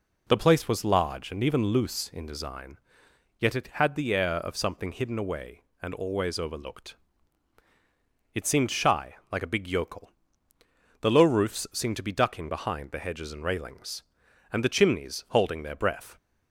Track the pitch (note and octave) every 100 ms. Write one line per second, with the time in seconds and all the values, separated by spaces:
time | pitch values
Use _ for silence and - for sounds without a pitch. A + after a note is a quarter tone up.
0 | _ _ _ B2 E3 D#3+ - G#2+ G#2+ F#2+
1 | D#2 C2+ - F#2 C3 D3 G#2 B2 G#2 -
2 | - E2+ D#2 D2 D2 C2 C2 - _ _
3 | _ _ _ _ A2+ B2+ - - D3+ C#3+
4 | C3+ G2 F2+ E2 F2+ - G2+ F2+ F#2+ -
5 | B2 A2+ G2 D#2 B1+ - _ _ F2 F#2+
6 | F#2+ G2 F2+ E2+ D#2+ D2+ C2+ - - -
7 | _ _ _ _ _ _ _ _ _ _
8 | _ _ _ A2 - D3 B2 - D3+ E2+
9 | B1+ - _ F#2+ F2 G#2+ F2+ F2+ E2 -
10 | - _ _ _ _ _ _ _ _ _
11 | A2 C3 E3 A2+ G#2+ - - - A#2+ G2
12 | G2 F#2+ A#2+ - D#2+ D#2+ - D#2+ C#2 D2
13 | E2+ D#2 D2+ D2 D#2+ F2+ C2+ - - -
14 | _ _ _ _ _ A#2 A#2+ - G3 F#2
15 | C2+ - - A#2+ F#2+ D#2+ D2 - G2 -
16 | - - _ _ _